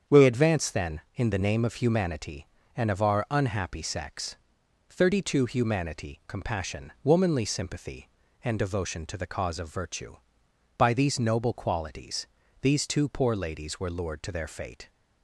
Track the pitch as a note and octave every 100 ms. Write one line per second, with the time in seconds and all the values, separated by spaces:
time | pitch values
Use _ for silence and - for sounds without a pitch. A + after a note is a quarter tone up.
0 | _ C#3+ C3 A#2 D#3+ D#3 - G#2+ E2+ D#2
1 | _ - A#2 G2 G2+ A2 A#2 - A#2+ A2+
2 | F2+ D2+ - D2 - _ _ - A2 F#2
3 | G#2+ G2+ - C#3+ C3 G2+ F2+ D#2+ - F#2
4 | - - - - _ _ _ _ _ -
5 | F3+ G3+ - D3 B2 B2 A2 G2+ E2 D#2
6 | D2 - - G#2 - G#2 - - C#2 -
7 | C3+ E3+ F#3+ C#3+ G#2 - F#2 - - C2
8 | - _ _ _ B2+ A2+ G2+ G2+ F2 F2+
9 | D#2+ F2+ F2+ - F#2 E2 D#2+ F#2+ E2+ -
10 | A2+ - _ _ _ _ _ - A#2+ A#2+
11 | C#3+ - A2+ A2+ A#2 - A2 F2 D#2 -
12 | - - - _ _ _ C3 C#3+ - -
13 | D3 - B2+ G#2+ E2 D2+ D2+ - F#2 F2
14 | E2+ D2+ - E2+ D#2 - C#2 - - _
15 | _ _